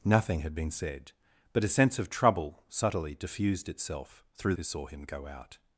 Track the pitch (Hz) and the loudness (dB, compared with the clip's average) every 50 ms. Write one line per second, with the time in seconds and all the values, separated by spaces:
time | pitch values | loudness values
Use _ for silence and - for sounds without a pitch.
0 | - 101 107 110 107 - 92 78 71 78 78 82 80 80 78 - - 78 71 69 | 6 6 6 6 6 2 -2 -2 -2 -4 -4 -4 -4 -4 -4 -4 -6 -6 -8 -10
1 | 69 - _ _ _ _ _ _ _ _ _ 117 107 104 - - 135 127 - - | -14 -18 _ _ _ _ _ _ _ _ _ 0 2 2 6 6 6 6 4 -2
2 | 98 - - - 127 117 98 87 78 73 - - _ _ - - 113 107 101 90 | -6 -4 -2 6 6 6 6 6 -4 -6 -10 -16 _ _ -4 0 0 0 0 0
3 | 80 76 71 - - 90 - - 101 101 98 92 - - - - - - 80 69 | -4 -4 -6 -8 -8 -8 -4 0 0 2 0 0 -4 -10 -10 -8 -8 -8 -8 -8
4 | 65 - - - _ _ _ - - 101 92 85 82 - - 78 69 67 - 71 | -10 -12 -18 -20 _ _ _ -4 0 0 0 0 -4 -8 -6 -8 -8 -10 -12 -14
5 | 71 - 71 71 69 71 71 65 - _ - _ _ _ _ | -10 -10 -10 -10 -10 -10 -12 -14 -16 _ -20 _ _ _ _